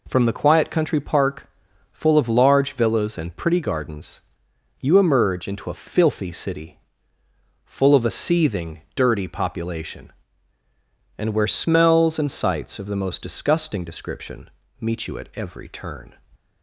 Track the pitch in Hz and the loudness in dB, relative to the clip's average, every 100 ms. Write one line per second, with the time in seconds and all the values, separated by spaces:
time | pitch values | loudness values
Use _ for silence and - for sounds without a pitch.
0 | - 131 117 - 147 160 - 165 156 151 | 0 0 2 2 4 4 2 -2 -2 -2
1 | 143 147 139 143 - _ _ _ _ _ | 0 0 0 -2 -20 _ _ _ _ _
2 | 156 151 117 113 131 139 139 - 113 113 | 2 4 4 4 6 4 2 0 2 2
3 | 107 - 85 - 165 175 127 80 76 76 | -2 -4 -8 -4 0 0 0 -4 -6 -10
4 | - - _ _ _ _ _ _ 131 190 | -14 -20 _ _ _ _ _ _ 4 4
5 | 185 131 104 90 - 98 - - - - | 6 4 2 0 -6 -8 -8 -10 -2 2
6 | 170 - 90 87 - 90 80 _ _ _ | 2 2 -8 -6 -6 -6 -10 _ _ _
7 | _ _ _ _ _ _ _ - 139 143 | _ _ _ _ _ _ _ 2 6 6
8 | 113 - - 170 151 101 82 80 _ - | 4 -2 0 2 2 0 -6 -12 _ 0
9 | 127 104 90 - 90 85 85 82 78 - | 0 0 -4 -4 -4 -4 -6 -6 -8 -14
10 | 69 _ _ _ _ _ _ _ _ _ | -18 _ _ _ _ _ _ _ _ _
11 | _ - 110 107 104 - - 165 165 165 | _ -6 -2 0 0 0 2 4 4 4
12 | 165 160 147 - 98 80 - - 98 101 | 2 0 -4 -2 -2 -2 -6 -10 -6 -4
13 | 95 - - - - 160 - 95 85 - | -4 -6 -6 -2 0 0 0 -4 -6 -8
14 | - - - 55 - _ _ _ 113 113 | -8 -10 -10 -14 -16 _ _ _ -4 -4
15 | - 62 - - 95 - 52 - 90 73 | -6 -8 -10 -8 -8 -10 -16 -10 -10 -10
16 | 57 - _ _ _ _ | -14 -20 _ _ _ _